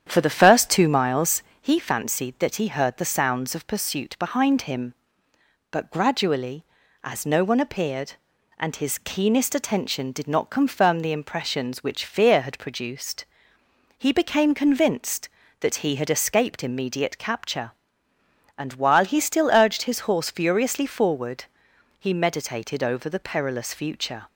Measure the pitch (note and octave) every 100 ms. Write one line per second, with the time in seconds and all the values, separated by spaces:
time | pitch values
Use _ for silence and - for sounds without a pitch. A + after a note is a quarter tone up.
0 | - F3 D3+ - F3+ A#3+ - - E3 C#3+
1 | B2+ C3 E3+ - _ _ - D#4+ - A#2+
2 | A#2+ - B2+ - C#3 - G#3+ D3 C3 -
3 | F3 - C3+ B2 B2+ D#3+ - G#3 - C#4+
4 | - - F3 B3 C4+ C#4 - B2+ B2 _
5 | _ _ _ _ _ _ _ D#3 - D#3+
6 | A3+ C4+ F#3+ C#3 B2+ C#3+ _ _ _ _
7 | C3 B2+ D3 D3+ F#3 A#3+ C#4 - D#3 C3
8 | C#3+ - _ _ _ - D#3+ - C#3+ -
9 | - - G3+ A#3+ B3 C#4+ - G3 C3 -
10 | C3 C3 D3 D3+ - B3+ C#4 - F#3 E3+
11 | D#3+ D3+ C#3+ E3 - D3 B2 B2+ C#3 -
12 | - - A3+ F3+ B2+ - - A#2+ A#2+ C3
13 | - - - _ _ _ _ _ _ _
14 | C4 D#4 E4+ D4 D4+ D4 C#4+ C4 D#4 D#3+
15 | - - - _ _ _ D3+ - D#3 C#3
16 | D3+ D3+ - G#3+ A#3+ - C3 B2+ C3 C3+
17 | C#3 - - A#3 - D3 A#2 _ _ _
18 | _ _ _ _ _ - C3+ B2+ C3+ D#3
19 | F#3+ D4+ - D#4+ D#4 A3+ A3 - - A#3
20 | - F3 - - E3 F#3+ B3+ - C#4 -
21 | G3+ C#3 A#2+ B2+ - _ _ _ _ _
22 | G3 F3 E3+ D3+ - A#2+ A2+ C#3 B2+ B2
23 | D#3 - - D#3+ C#3 B2 - - D3+ -
24 | - A#2 -